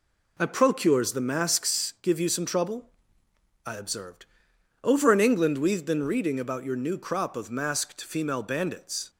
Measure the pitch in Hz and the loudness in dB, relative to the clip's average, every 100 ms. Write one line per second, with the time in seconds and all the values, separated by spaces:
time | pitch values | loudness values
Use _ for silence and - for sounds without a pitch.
0 | _ _ _ _ 170 - 262 - 175 131 | _ _ _ _ -4 4 4 4 4 4
1 | 113 131 127 147 170 - - - - - | 2 -2 -2 -2 0 -2 -2 -4 -6 -4
2 | 180 160 170 180 170 180 175 233 - _ | -2 0 0 -2 -2 -2 -2 -6 -12 _
3 | _ _ _ _ _ _ - 107 101 107 | _ _ _ _ _ _ -12 -10 -8 -10
4 | 92 - - _ _ _ _ _ - 277 | -10 -18 -20 _ _ _ _ _ 2 4
5 | 277 202 226 208 160 139 160 202 147 151 | 6 6 6 4 2 2 0 0 -2 -2
6 | 143 240 180 131 127 127 131 127 135 185 | 0 0 0 -2 -4 -6 -4 -4 -2 -4
7 | - 175 180 123 104 123 147 143 - - | -4 -4 -2 -6 -6 -4 -2 -2 -6 -10
8 | - 160 151 131 104 139 180 98 - - | -8 -4 -2 -2 -2 -2 -2 -6 -10 -10
9 | - | -10